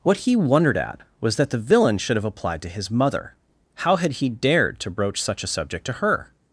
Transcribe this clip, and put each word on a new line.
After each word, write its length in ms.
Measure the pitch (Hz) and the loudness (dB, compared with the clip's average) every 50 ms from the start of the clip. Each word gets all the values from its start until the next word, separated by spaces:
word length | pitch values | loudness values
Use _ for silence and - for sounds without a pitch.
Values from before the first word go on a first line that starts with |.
| _ | _
What 140 | 170 196 | 2 0
he 180 | - - 254 247 | 2 2 2 2
wondered 420 | 233 175 123 135 156 170 143 101 | 2 4 4 4 4 4 4 2
at 220 | 82 62 57 - - - _ _ _ | 0 -2 -4 -8 -14 -18 _ _ _
was 160 | - 113 - | -2 -2 0
that 160 | - 143 - | 0 0 0
the 80 | - 117 | -2 -6
villain 400 | 107 123 214 240 214 127 104 95 | 2 4 4 6 6 4 2 0
should 180 | - - 120 | -2 -2 -2
have 80 | 107 101 | 0 -2
applied 360 | 107 - - - 92 82 80 - | -4 -6 -4 -6 -6 -6 -6 -8
to 60 | 90 | -10
his 200 | 87 107 95 95 | -10 -10 -8 -2
mother. 460 | 113 120 135 139 - - - - _ _ _ _ _ _ _ _ _ | 0 0 0 2 0 -4 -8 -8 _ _ _ _ _ _ _ _ _
How 220 | - - 165 190 | -4 0 0 2
had 160 | 175 180 160 131 | 2 2 -2 -2
he 160 | - 143 127 | 0 -2 -2
dared 500 | 117 113 - 131 160 170 113 78 - - | -2 0 0 2 4 4 2 0 -2 -6
to 100 | - 101 | -10 -8
broach 320 | 87 107 101 101 98 - | -4 -2 -2 -2 -2 -4
such 220 | - - 101 - - | -4 -4 -4 -4 -6
a 40 | |
subject 400 | 95 - 87 78 71 - - _ | -6 -4 -4 -4 -6 -8 -8 _
to 80 | - 120 | -8 -6
her? 380 | - - 214 196 - - - _ _ _ _ | -2 0 0 0 -2 -4 -14 _ _ _ _